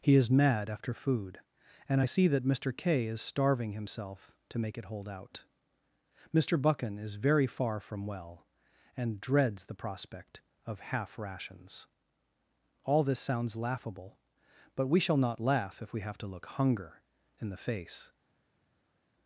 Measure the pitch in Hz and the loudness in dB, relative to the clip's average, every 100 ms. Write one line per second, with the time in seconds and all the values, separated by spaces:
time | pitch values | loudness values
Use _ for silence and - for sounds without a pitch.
0 | - 139 117 131 143 110 101 107 - 117 | 8 6 8 6 6 4 -2 -6 -6 -4
1 | - 123 95 92 _ _ _ - - 135 | -2 -2 -2 -12 _ _ _ -20 0 2
2 | 127 - 180 139 127 139 135 - 180 143 | 2 4 4 4 2 0 -2 -2 0 2
3 | 113 113 - - 139 131 113 104 107 - | 0 -4 -4 2 2 2 0 -6 -8 -8
4 | 98 98 - _ _ 117 110 110 95 104 | -10 -12 -18 _ _ -4 -4 -6 -8 -8
5 | 101 95 101 - _ _ _ _ _ _ | -8 -10 -12 -18 _ _ _ _ _ _
6 | _ _ - 160 - 160 143 147 117 101 | _ _ 0 0 2 2 2 2 -4 -6
7 | 107 104 131 151 131 - 120 107 - 101 | -8 0 2 4 2 0 -2 -2 -6 -8
8 | 101 98 85 85 _ _ _ _ _ - | -6 -6 -10 -16 _ _ _ _ _ -4
9 | 120 104 127 143 131 98 - 101 110 95 | -4 -4 0 2 2 -2 -12 -8 -8 -8
10 | - 92 - - _ _ - 104 - 123 | -12 -14 -16 -20 _ _ -10 -10 -4 -4
11 | 104 - 104 92 - 95 90 - - _ | -4 -8 -10 -8 -14 -16 -16 -16 -16 _
12 | _ _ _ _ _ _ _ _ - 151 | _ _ _ _ _ _ _ _ 0 2
13 | 139 131 - 120 120 110 117 127 117 87 | 2 0 -2 -2 -2 -4 -4 -4 -8 -10
14 | 95 _ _ _ _ _ - - 135 175 | -16 _ _ _ _ _ -12 -4 2 2
15 | - 147 123 113 117 139 95 - 110 113 | 4 4 2 2 2 2 0 -10 -8 -6
16 | 101 104 101 90 - - 135 113 85 - | -6 -8 -8 -10 -10 0 2 2 -4 -18
17 | _ _ _ _ 107 92 - 107 82 - | _ _ _ _ -8 -6 -6 -6 -8 -14
18 | - _ _ _ _ _ _ _ _ _ | -14 _ _ _ _ _ _ _ _ _
19 | _ _ | _ _